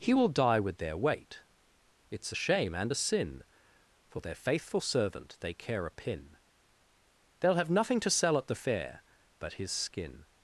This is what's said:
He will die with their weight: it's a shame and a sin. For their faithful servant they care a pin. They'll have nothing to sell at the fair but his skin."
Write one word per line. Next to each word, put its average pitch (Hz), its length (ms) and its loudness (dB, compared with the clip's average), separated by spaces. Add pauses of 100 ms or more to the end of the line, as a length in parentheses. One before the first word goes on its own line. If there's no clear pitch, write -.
He 254 140 4
will 254 160 6
die 123 300 6
with 98 180 -2
their 80 180 -4
weight: - 460 -2 (680)
it's - 220 -8
a 110 40 -8
shame 110 420 0
and 110 180 -2
a 139 40 0
sin. 90 500 -2 (640)
For - 100 -10
their - 160 -8
faithful - 460 -2
servant 98 580 -2
they 87 140 -6
care 101 320 -4
a 80 60 -6
pin. 73 440 -10 (1040)
They'll 180 160 4
have 165 140 0
nothing 220 320 2
to - 80 -2
sell 160 280 2
at 131 100 -2
the - 80 0
fair 82 480 -4 (360)
but 80 140 -8
his 98 180 -8
skin." - 540 -8 (180)